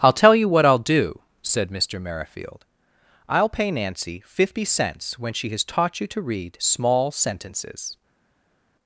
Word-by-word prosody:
"I'll 130 -1 +9
tell 215 - +9
you 220 -2 +2
what 160 -3 +5
I'll 130 -3 +6
do," 150 +5 0 0.2
said 95 - 0
Mister 95 0 -2
Merrifield. 85 -4 -11 0.6
"I'll 215 - +3
pay 215 -2 -2
Nancy 95 - -6
fifty 195 +3 -1
cents 190 - -1
when 115 -1 -6
she 115 0 -5
has 110 - 0
taught 175 +1 -2
you - - -4
to 215 - -7
read 95 - -7
small 125 +3 +2
sentences. - - -5
125 Hz, 155 wpm, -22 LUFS, -, 0.6 s, I'll